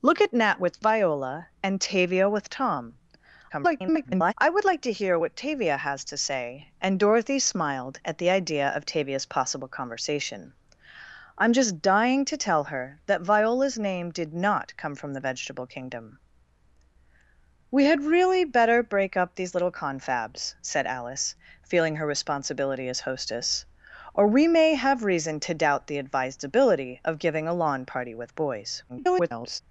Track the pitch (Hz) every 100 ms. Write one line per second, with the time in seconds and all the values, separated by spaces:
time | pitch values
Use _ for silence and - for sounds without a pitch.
0 | 254 339 415 233 214 180 180 - 214 220
1 | 185 147 131 147 175 _ 196 190 - 190
2 | 180 185 196 208 - - 254 143 117 -
3 | _ _ _ - - 151 349 302 294 320
4 | - 190 170 - 302 370 403 339 247 202
5 | 196 170 165 - 277 294 180 139 143 139
6 | - 143 - 135 120 135 - _ 190 190
7 | 208 226 220 277 - 180 151 135 127 -
8 | - 160 175 190 170 147 139 147 - 160
9 | 139 135 - 147 127 139 131 - 123 117
10 | - 147 - 104 85 _ _ _ - -
11 | - - - - 226 240 240 165 190 196
12 | 240 269 269 302 208 160 139 139 131 143
13 | - 185 175 208 220 247 269 226 208 180
14 | 175 165 156 170 196 170 - - 156 143
15 | 143 135 131 127 - 135 127 143 127 123
16 | 113 131 _ _ _ _ _ _ _ _
17 | _ _ _ _ _ _ _ 269 285 311
18 | 294 339 370 370 330 240 226 233 226 202
19 | 196 190 180 - 180 180 180 175 147 135
20 | - 123 110 - - - - 151 131 127
21 | 120 139 - - - - _ 175 160 156
22 | 151 143 - 143 135 131 139 131 127 127
23 | - 131 - 117 - - - _ - -
24 | - - 208 247 330 330 320 285 269 269
25 | 208 175 160 151 - 160 156 143 - 143
26 | 135 139 131 - 139 220 175 151 127 123
27 | - 160 165 156 156 175 156 135 131 127
28 | 123 113 120 - 151 110 101 - _ 123
29 | 349 359 - 117 120 - _